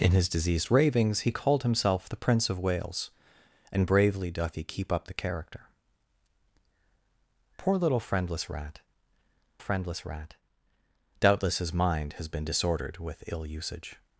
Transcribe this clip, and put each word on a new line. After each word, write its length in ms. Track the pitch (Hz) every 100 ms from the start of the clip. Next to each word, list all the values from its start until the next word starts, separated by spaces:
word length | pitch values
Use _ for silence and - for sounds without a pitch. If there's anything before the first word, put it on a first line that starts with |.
In 120 | 87
his 140 | 92 85
diseased 440 | 82 87 82 -
ravings 500 | 123 156 123 110 104
he 100 | 123
called 300 | - - 143
himself 480 | 120 117 101 92 -
the 80 |
Prince 340 | - - 117 -
of 80 | 92
Wales, 540 | 92 90 80 - - _ _ _ _ _ _
and 160 | 98
bravely 460 | 90 98 104 98 90
doth 240 | 85 80
he 80 | -
keep 300 | 78 - 92
up 160 | 85 -
the 40 |
character. 500 | - 90 87 - - - _ _ _ _ _ _ _ _ _ _ _ _ _ _ _ _ _ _ -
Poor 200 | - 196
little 220 | 170 127
friendless 500 | - 95 87 82 -
rat 300 | 76 73 - _ _ _ _ _ _ _ _
friendless 480 | - 95 90 82
rat, 300 | - 76 76 - _ _ _ _ _ _ _ _
doubtless 400 | 101 101 92 -
his 140 | 85
mind 400 | 85 90 80 76
has 160 | - 80
been 160 | 76
disordered 540 | 78 - 87 80 67 -
with 260 | 82 - -
ill 180 | 85
usage. 520 | 78 78 - 78 - - _